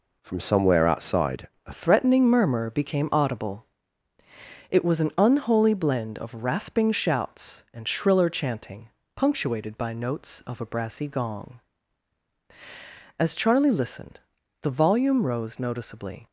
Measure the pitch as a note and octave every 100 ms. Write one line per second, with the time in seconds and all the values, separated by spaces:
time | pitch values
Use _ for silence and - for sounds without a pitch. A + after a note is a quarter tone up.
0 | _ _ - F2+ - G2+ F#2+ E2+ E2 D#2+
1 | - F#2 C#2+ C2 - _ - - D#3+ G3+
2 | B3+ C4 B3 A#3+ F3 A#2+ A2+ C3 C#3+ D3
3 | D3+ D3+ C#3 A2 G#2+ G#2+ _ _ _ _
4 | _ _ _ - - - - F#3 E3+ D#3+
5 | D#3 - G#3+ C#4 B3 A3 A3 G#3 D#3+ B2+
6 | A2 G#2+ - A#2 B2 E3+ - - A3 G#3+
7 | - C3 F#2+ - - - _ A#2 A2 -
8 | G3 F#3 F3 - C3+ A2 - G2+ A2 _
9 | _ - C#4 C#4+ C3 A2+ G#2+ G#2+ A#2 A#2
10 | A#2+ B2+ - - - B2 A2+ A#2 A2+ -
11 | D3 C#3 A#2 G#2 - B2 _ _ _ _
12 | _ _ _ _ _ - - - - -
13 | - - D#3+ - A3+ B3+ C#4+ F3 A#2+ -
14 | - - _ _ _ _ D3+ C3 D#3+ A3+
15 | C4+ C4+ D3+ A#2+ A2 - B2 A#2+ - A2
16 | G2 F2+ -